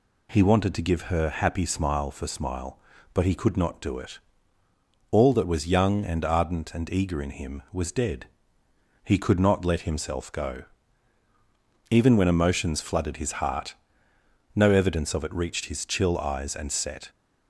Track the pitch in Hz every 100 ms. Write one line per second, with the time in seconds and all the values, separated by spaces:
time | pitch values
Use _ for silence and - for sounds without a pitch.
0 | _ _ _ 107 95 110 98 85 87 85
1 | - 85 80 - 95 - 85 - 73 73
2 | 71 - - - 67 65 65 - _ -
3 | _ - 90 87 113 92 85 - 78 64
4 | - - _ _ _ _ _ _ _ _
5 | _ 107 131 117 87 82 80 90 98 101
6 | 101 82 78 82 82 87 80 85 82 92
7 | 95 78 71 67 67 69 - 90 85 -
8 | 117 67 - _ _ _ _ _ _ _
9 | - 104 - 90 98 98 87 85 - 78
10 | - 67 - - 69 64 - _ _ _
11 | _ _ _ _ _ _ _ _ _ 113
12 | 123 113 90 85 87 90 90 76 - 82
13 | 78 67 71 - 71 69 - - _ _
14 | _ _ _ _ _ 101 104 98 92 82
15 | 76 - 76 85 85 - - 73 - -
16 | 92 85 71 69 71 - 73 - - -
17 | - _ _ _